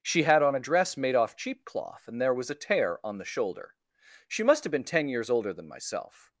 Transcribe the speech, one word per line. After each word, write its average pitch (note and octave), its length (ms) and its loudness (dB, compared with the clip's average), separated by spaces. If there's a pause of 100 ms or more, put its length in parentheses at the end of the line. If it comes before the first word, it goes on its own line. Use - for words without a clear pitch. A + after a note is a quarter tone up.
She E3 200 0
had D#3 200 6
on C#3+ 120 4
a C3 40 -2
dress E3+ 380 0
made C3 180 0
off A2+ 200 2
cheap - 300 -10
cloth - 420 -10
and A#2 140 -6
there B2+ 120 2
was B2 160 -4
a D3 60 -4
tear B2+ 480 0
on G#2 140 -6
the F#2 80 -10
shoulder. G2 500 -4 (520)
She - 160 -4
must D4 200 4
have D#3+ 80 -4
been C#3 120 0
ten D3+ 260 -2
years A#2 200 -2
older A2 240 2
than E2 140 -14
myself. - 640 -10 (120)